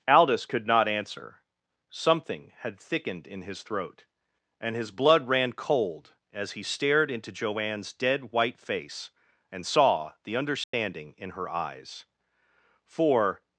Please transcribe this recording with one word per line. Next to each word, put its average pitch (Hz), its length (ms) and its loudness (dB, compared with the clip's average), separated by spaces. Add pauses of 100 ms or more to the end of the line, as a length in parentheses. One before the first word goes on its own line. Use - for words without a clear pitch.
Aldous 135 380 6
could 117 200 -4
not 113 220 4
answer; 104 560 -6 (480)
something 113 680 -2
had 107 180 -8
thickened - 480 -6
in 95 160 -12
his 92 180 -10
throat, 95 440 -8 (540)
and 113 160 -6
his 113 140 -6
blood 135 380 4
ran 127 260 0
cold 98 640 -2 (180)
as 104 200 -6
he 104 100 -10
stared 143 480 0
into 110 200 -8
Joanne's 107 640 -4
dead 127 380 -2
white 117 260 0
face - 540 -8 (420)
and 90 140 -10
saw 90 480 2 (100)
the 107 140 -4
understanding 107 800 -6
in 95 140 -12
her 92 180 -8
eyes. 73 560 -8 (800)
For 117 560 4 (160)